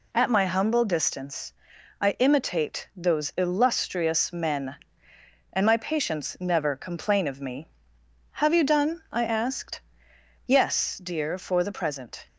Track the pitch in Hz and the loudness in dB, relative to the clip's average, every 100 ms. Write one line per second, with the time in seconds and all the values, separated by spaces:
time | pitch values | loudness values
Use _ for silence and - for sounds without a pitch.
0 | _ 226 247 220 190 185 208 240 233 170 | _ 0 4 4 2 2 2 2 2 0
1 | - 139 139 - - _ _ - - _ | 0 -4 -10 -10 -14 _ _ -20 -20 _
2 | 202 - 262 294 - 175 151 - - 190 | 0 4 4 4 2 -2 -2 -4 -14 -2
3 | 175 156 151 - 180 185 247 - - 185 | 0 2 0 -2 0 2 2 0 -4 -2
4 | 160 165 - 175 160 147 131 - _ _ | 0 0 -2 -2 -2 -2 -4 -10 _ _
5 | _ - - _ _ 185 208 226 - 311 | _ -20 -20 _ _ 0 2 2 0 -2
6 | - 151 - - 180 170 147 135 - 170 | -2 -4 -4 -6 0 2 2 -2 -6 -6
7 | - 202 160 135 135 127 - _ _ _ | 0 0 0 -4 -8 -8 -12 _ _ _
8 | _ _ _ - 302 339 285 302 294 339 | _ _ _ -2 2 2 4 4 2 -2
9 | _ 233 226 220 240 269 - - _ _ | _ -4 -2 0 -2 -4 -10 -16 _ _
10 | _ - _ _ - 269 160 - - - | _ -20 _ _ 2 2 4 -2 -4 -8
11 | 180 170 151 180 - 180 180 - 165 139 | -6 -4 -4 -6 0 0 0 -2 -4 -4
12 | 123 - - | -12 -14 -18